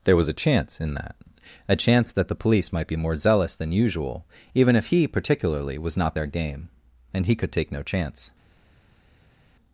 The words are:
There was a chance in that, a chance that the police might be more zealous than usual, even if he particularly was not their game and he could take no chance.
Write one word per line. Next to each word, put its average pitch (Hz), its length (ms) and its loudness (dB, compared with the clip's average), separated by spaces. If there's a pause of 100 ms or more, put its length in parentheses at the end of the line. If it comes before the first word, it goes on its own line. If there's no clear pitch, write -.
There 95 120 6
was 85 120 4
a 76 60 -4
chance 110 480 0
in 76 140 -4
that, - 200 -12 (540)
a 101 60 4
chance 120 360 2
that 90 160 0
the - 80 -4
police 110 380 0
might 82 140 -4
be 82 80 -4
more 80 200 -2
zealous 95 400 2
than 80 160 -6
usual, 87 540 -2 (300)
even 123 200 6
if 104 120 2
he 170 200 2
particularly 73 680 -2
was 80 200 -4
not 82 180 -2
their 78 120 -2
game 76 440 -8 (420)
and 92 140 -2
he 113 80 2
could 95 180 -2
take 78 200 -2
no 71 100 -6
chance. - 480 -6 (1400)